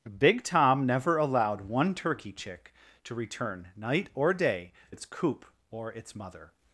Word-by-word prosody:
Big 150 - +4
Tom 135 -6 +4
never 130 +7 +2
allowed 125 -9 +1
one 130 - 0
turkey 155 - -4
chick 95 -2 -14 0.3
to - - -11
return 105 -5 -7
night 135 - -2
or 145 +7 +3
day 90 - -1 0.2
its - - -14
coop - - -4 0.2
or 115 0 -10
its 115 0 -15
mother. - - -15
120 Hz, 150 wpm, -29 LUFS, 105-150 Hz, 0.3 s, Big